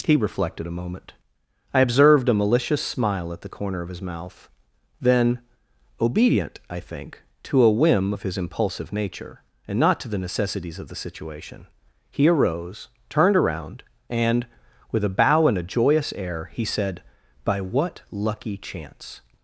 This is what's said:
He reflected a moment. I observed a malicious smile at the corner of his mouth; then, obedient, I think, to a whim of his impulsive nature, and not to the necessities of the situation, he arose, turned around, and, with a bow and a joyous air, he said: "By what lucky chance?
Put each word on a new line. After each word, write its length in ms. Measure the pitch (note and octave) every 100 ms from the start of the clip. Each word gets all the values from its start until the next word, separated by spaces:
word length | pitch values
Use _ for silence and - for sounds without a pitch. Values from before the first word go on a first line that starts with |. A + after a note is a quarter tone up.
He 100 | -
reflected 500 | D3+ G#2+ - E2+ -
a 60 | E2+
moment. 420 | E2+ F2+ F2+ - - _ _ _ _ _
I 80 | C3+
observed 480 | B2+ A#2+ D3 D3+ B2
a 60 |
malicious 480 | G#2+ G#2 B2 - D3
smile 500 | - - A2+ F#2+ E2+
at 100 | E2+
the 60 | G2+
corner 340 | - G2+ F#2
of 80 | F2
his 100 | F2
mouth; 480 | F#2 E2+ F2+ - - _ _ _ _ _
then, 420 | B2 B2 A#2+ A#2+ _ _ _ _ _ _
obedient, 600 | A#2+ D#3 A#3+ A#2 E2 - _
I 120 | E2+
think, 420 | - D2+ D2+ - _ _
to 180 | - C3+
a 80 | A#2
whim 420 | G#2+ D#3+ G#2+ G2
of 120 | G2+
his 140 | G2 F#2+
impulsive 540 | F2+ - G2+ - E2
nature, 520 | G#2 G2+ - - - _ _ -
and 100 | G#2
not 220 | E3 -
to 80 | A#2
the 100 | G2+
necessities 640 | F#2 - G#2 G2 E2+ E2+
of 80 | D#2
the 80 | -
situation, 720 | E2+ - D#2+ D2+ - - - _ _ _ _
he 160 | - D3
arose, 640 | E3 G#2+ E2 F2 G2 - _ _
turned 280 | D3 F3+ G3
around, 480 | G2+ D#2+ D2+ B2 _ _ _
and, 380 | A#2+ A#2 A#2+ A#2 _ _ _ _
with 140 | A2+
a 40 | G2+
bow 380 | G2 A#2 D#3 D#3
and 100 | G2
a 60 |
joyous 480 | F2 A#2+ B2+ D3+ C#3
air, 320 | - F2+ E2 D#2+
he 180 | -
said: 360 | A2 - G2 F2 - _ _ _
"By 160 | - G2
what 400 | F#2 A#2+ E3+ - _
lucky 460 | G2+ G#2+ G#2 A2+ G2
chance? 640 | - F2 D2+ - - - _ _